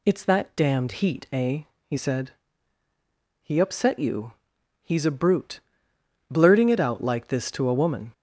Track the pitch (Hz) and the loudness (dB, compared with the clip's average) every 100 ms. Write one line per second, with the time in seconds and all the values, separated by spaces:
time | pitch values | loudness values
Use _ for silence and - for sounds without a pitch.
0 | - 196 - 190 - - 147 135 127 - | -2 -2 0 0 0 -2 0 0 -2 -2
1 | 190 135 - 131 127 147 - _ _ 139 | -4 -4 -6 -4 -4 -4 -10 _ _ -4
2 | - 131 131 _ _ _ _ _ _ _ | -2 -4 -6 _ _ _ _ _ _ _
3 | _ _ _ _ - 151 190 - 247 - | _ _ _ _ -4 -2 0 0 -2 0
4 | 131 110 117 _ _ _ _ _ _ 165 | -4 -4 -10 _ _ _ _ _ _ -2
5 | 156 135 175 180 - - _ _ _ _ | -2 0 0 0 -2 -20 _ _ _ _
6 | _ _ _ 139 170 208 233 226 131 117 | _ _ _ 4 6 6 4 2 0 -2
7 | 123 120 - 127 - - 127 127 165 120 | -2 -4 -4 -6 -4 -4 0 0 0 -2
8 | 113 _ | -10 _